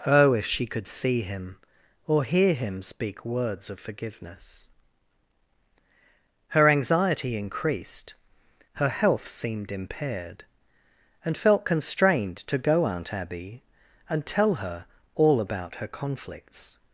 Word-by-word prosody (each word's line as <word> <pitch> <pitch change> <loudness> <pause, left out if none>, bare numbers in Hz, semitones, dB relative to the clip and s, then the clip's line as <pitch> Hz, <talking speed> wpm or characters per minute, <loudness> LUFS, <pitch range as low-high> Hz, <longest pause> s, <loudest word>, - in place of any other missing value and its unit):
Oh, 145 -1 +8
if 105 -3 0
she 125 - 0
could 110 -4 -6
see 125 +2 +1
him, 95 -2 -9 0.5
or 155 -2 +3
hear 180 +6 +4
him 105 -9 -5
speak 100 +2 -6
words 115 -5 -3
of 100 -2 -10
forgiveness. 105 -5 -12 1.8
Her 150 -1 +7
anxiety 150 -3 +3
increased; 100 -2 -4 0.6
her - - +1
health - - +2
seemed 105 -4 -4
impaired, 95 - -7 0.8
and 160 -1 -2
felt 210 -1 +5
constrained 155 - +2
to 140 - 0
go 155 +5 +3
Aunt 90 +3 -5
Abby 95 - -8 0.4
and 155 -3 -2
tell 210 -2 +3
her 90 -4 -8 0.3
all 155 -5 +6
about 95 -4 -5
her - - -7
conflicts. 140 -2 -8
120 Hz, 120 wpm, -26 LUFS, 95-150 Hz, 1.8 s, Oh